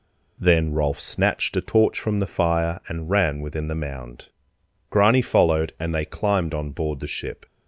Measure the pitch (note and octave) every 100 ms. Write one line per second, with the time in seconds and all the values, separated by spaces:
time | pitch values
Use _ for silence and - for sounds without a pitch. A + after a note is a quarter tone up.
0 | _ _ _ _ F2+ E2 D#2+ D2+ D2 C#2+
1 | - - G2 - - F#2+ - A2 A2 -
2 | A2 G#2 F#2+ - E2+ E2+ E2 E2+ - E2
3 | D#2+ G2+ E2 D2 D2+ D#2 D#2 D#2+ C#2+ C2+
4 | A#1+ A#1+ - _ _ _ _ _ _ G#2
5 | G#2 B2+ - G#2+ E2+ D#2+ D#2+ _ E2 D#2+
6 | D#2 - G#2 G2 E2 D2+ D2+ C2+ D#2 C#2+
7 | D2 - C2+ - - _